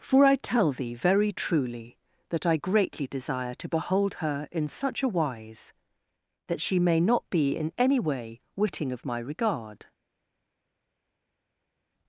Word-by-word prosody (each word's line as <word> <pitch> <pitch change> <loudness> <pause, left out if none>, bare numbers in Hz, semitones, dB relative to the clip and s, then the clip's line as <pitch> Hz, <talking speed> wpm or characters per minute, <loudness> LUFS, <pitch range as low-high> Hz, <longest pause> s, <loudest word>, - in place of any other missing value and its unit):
For 275 +1 +6
I 275 0 +7
tell 235 - +2
thee 125 -2 -5
very 195 - +3
truly 120 - -2 0.3
that 165 +1 -2
I 165 -2 +4
greatly 185 -2 +1
desire 130 -1 -4
to - - -6
behold 190 +4 0
her 150 -2 -3
in 160 -3 -1
such 275 - -2
a 265 - +3
wise 125 - -4 0.7
that - - -2
she 185 +2 +3
may 175 -2 +4
not 225 +9 +2
be 145 -6 +1
in 160 0 -3
any 260 +1 +4
way 125 - -4 0.2
witting 165 -9 -1
of 125 -1 -7
my 120 -1 -3
regard. 125 - -4
160 Hz, 145 wpm, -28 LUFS, 130-195 Hz, 0.7 s, I